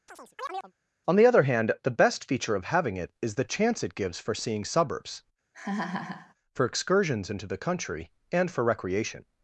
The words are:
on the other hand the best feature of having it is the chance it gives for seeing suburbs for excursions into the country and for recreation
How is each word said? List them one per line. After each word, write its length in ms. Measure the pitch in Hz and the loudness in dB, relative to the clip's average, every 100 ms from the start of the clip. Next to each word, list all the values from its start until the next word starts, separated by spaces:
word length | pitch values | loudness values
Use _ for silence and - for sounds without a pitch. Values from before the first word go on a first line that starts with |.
| _ 349 247 - 523 381 190 _ _ _ - | _ -20 -18 -10 -8 -8 -10 _ _ _ 2
on 100 | 196 | 6
the 80 | 240 | 8
other 180 | 233 | 8
hand 280 | 139 117 113 - | 6 4 2 0
the 100 | 139 | -2
best 340 | 120 214 - - | 4 4 4 -4
feature 280 | 127 - 98 | -2 0 -2
of 80 | |
having 340 | 90 170 143 92 | 0 0 0 -4
it 160 | 82 _ | -8 _
is 140 | 120 104 | -4 -2
the 80 | |
chance 400 | 123 - 220 233 | -4 0 0 0
it 100 | 107 | -6
gives 240 | - 95 - | -4 -4 -4
for 160 | - | -6
seeing 320 | 104 123 107 98 | -4 -2 -4 0
suburbs 560 | 165 160 - - - _ _ _ - 208 202 175 185 - - - _ _ | 0 0 -2 -8 -16 _ _ _ -12 -6 -4 -4 -6 -8 -14 -18 _ _
for 100 | - | -2
excursions 640 | 123 - - 190 175 110 95 | -2 -2 2 2 2 -2 -4
into 180 | 101 98 | -8 -6
the 120 | 98 | -6
country 520 | - 180 - 80 82 _ _ | -4 -4 -4 -8 -10 _ _
and 180 | 175 180 | 0 0
for 140 | 156 | 2
recreation 600 | 117 110 92 95 110 - - _ | 2 0 0 -2 -2 -8 -20 _